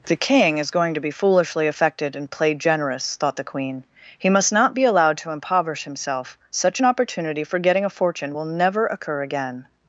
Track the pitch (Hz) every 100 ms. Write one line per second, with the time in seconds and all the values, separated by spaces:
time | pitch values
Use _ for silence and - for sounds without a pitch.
0 | - 165 - 277 180 151 143 180 170 156
1 | 151 - 196 185 165 165 156 - 160 -
2 | 147 139 143 - 156 151 165 156 143 131
3 | - - 143 - - 143 135 131 - _
4 | - - 185 196 196 214 247 254 262 190
5 | 160 156 165 151 - 185 165 143 151 139
6 | - 131 127 - _ - 180 185 254 247
7 | 247 - 160 151 151 180 180 185 202 -
8 | 180 - 143 147 160 165 180 208 226 -
9 | - 143 139 139 131 127 131 _